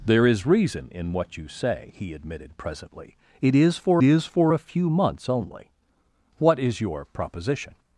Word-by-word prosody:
"There 115 +1 +5
is 120 -2 +2
reason 185 -1 +2
in 85 -1 -8
what 90 -1 -6
you 80 -2 -13
say," - - -5
he 90 -6 -10
admitted 80 +1 -15
presently. - - -13 0.2
"It 130 0 +2
is 160 +4 +5
for 180 -2 +2
is 155 +5 +5
for 165 -2 +2
a 165 - +3
few 175 +1 -3
months 175 -5 -1
only. 120 -8 -5 0.7
What 165 -1 +4
is 120 -5 -2
your 95 -10 -5
proposition?" 130 +11 -7
130 Hz, 175 wpm, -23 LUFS, -, 0.7 s, There